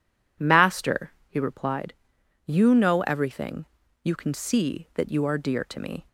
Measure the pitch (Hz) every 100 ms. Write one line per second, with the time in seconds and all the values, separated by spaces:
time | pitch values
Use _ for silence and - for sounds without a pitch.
0 | _ _ _ _ 151 160 185 - - -
1 | - _ _ 147 135 - 139 135 - _
2 | _ _ _ _ - 156 233 247 190 175
3 | - 147 139 - - 160 160 _ _ _
4 | 165 165 147 139 - 240 147 - - -
5 | 160 151 143 147 143 127 - - 50 -
6 | -